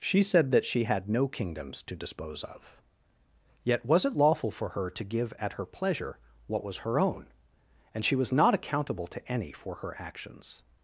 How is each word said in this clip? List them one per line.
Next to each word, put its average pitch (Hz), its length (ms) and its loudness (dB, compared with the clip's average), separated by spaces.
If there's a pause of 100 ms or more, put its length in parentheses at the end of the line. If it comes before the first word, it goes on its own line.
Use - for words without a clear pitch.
She 196 200 4
said 160 260 6
that 123 160 6
she 117 200 2
had 101 220 0
no 120 200 2
kingdoms 78 560 -6
to - 120 -8
dispose 78 480 -8
of; - 380 -16 (800)
yet 120 220 2
was 156 180 4
it 262 140 0
lawful 147 340 4
for 98 200 -6
her 92 200 -2
to - 140 -8
give 113 340 -2
at 104 140 -4
her 92 140 -6
pleasure - 520 -4 (280)
what 107 180 -2
was 101 240 -6
her 117 100 2
own, 156 360 -2 (600)
and 110 120 -2
she 139 100 2
was 131 160 2
not 175 220 6
accountable 113 540 -4
to - 240 -8
any 101 200 -2
for 90 320 -8
her - 160 -8
actions. - 640 -12 (200)